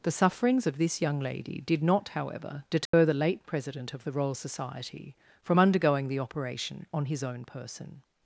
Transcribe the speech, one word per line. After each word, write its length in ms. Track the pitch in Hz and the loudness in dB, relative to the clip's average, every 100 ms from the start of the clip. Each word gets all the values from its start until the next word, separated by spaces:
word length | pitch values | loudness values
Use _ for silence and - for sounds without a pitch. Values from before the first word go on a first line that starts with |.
The 80 | - | -4
sufferings 540 | - 185 - 240 254 | 2 2 4 2 2
of 140 | 175 139 | 0 0
this 200 | 165 - | -2 0
young 200 | 156 147 | -2 -2
lady 420 | 131 127 127 - | -4 -6 -8 -10
did 220 | 135 160 | -2 2
not 260 | 160 202 - | 4 2 0
however 540 | 151 139 - - 143 - | -6 -6 -8 -10 -12 -2
deter 340 | 160 - 165 | -2 4 6
the 80 | 160 | 6
late 320 | 143 156 185 | 4 0 -2
President 480 | - 151 135 135 123 | -4 -4 -4 -8 -10
of 100 | 135 | -8
the 80 | 156 | -6
Royal 220 | 139 139 | -2 -2
Society 840 | 131 139 - 127 127 - - 143 - _ _ | -4 -8 -8 -8 -8 -12 -12 -16 -18 _ _
from 160 | - 175 | 2 6
undergoing 480 | 190 190 160 139 135 | 8 6 4 2 0
the 120 | 135 | -4
operation 680 | 127 151 127 127 - 139 - | -4 -6 -6 -6 -8 -10 -6
on 140 | 151 | -4
his 180 | 139 147 | -2 -2
own 220 | 131 123 | -4 -8
person. 560 | 123 131 117 - - 135 _ _ | -12 -14 -12 -14 -14 -16 _ _